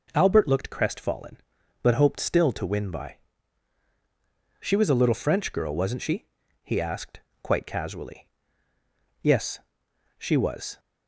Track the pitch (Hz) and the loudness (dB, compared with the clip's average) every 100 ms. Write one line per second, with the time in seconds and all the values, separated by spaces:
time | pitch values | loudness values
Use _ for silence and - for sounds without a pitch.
0 | _ 151 190 175 - 135 - - 110 - | _ 2 6 4 4 0 -2 -4 -4 -2
1 | - 55 - - _ _ _ _ 120 117 | -6 -6 -10 -18 _ _ _ _ 0 4
2 | 143 - - 165 156 - 87 104 101 82 | 2 2 0 2 2 0 -2 -2 -4 -8
3 | 71 - _ _ _ _ _ _ _ _ | -10 -16 _ _ _ _ _ _ _ _
4 | _ _ _ _ _ _ - 202 185 123 | _ _ _ _ _ _ -2 2 4 4
5 | 123 113 - 196 - - 78 76 98 127 | 4 2 0 0 -2 -6 -4 -2 -2 -2
6 | - 180 _ _ _ _ - 104 82 82 | -4 -4 _ _ _ _ -4 -2 -2 -6
7 | - - _ _ - 87 - 95 80 95 | -10 -18 _ _ -2 -2 0 -6 -6 -8
8 | 67 - _ _ _ _ _ _ _ _ | -12 -14 _ _ _ _ _ _ _ _
9 | _ _ 147 123 - - _ _ _ _ | _ _ 0 0 -2 -14 _ _ _ _
10 | _ _ - 147 90 - - - _ _ | _ _ -2 0 0 -4 -12 -16 _ _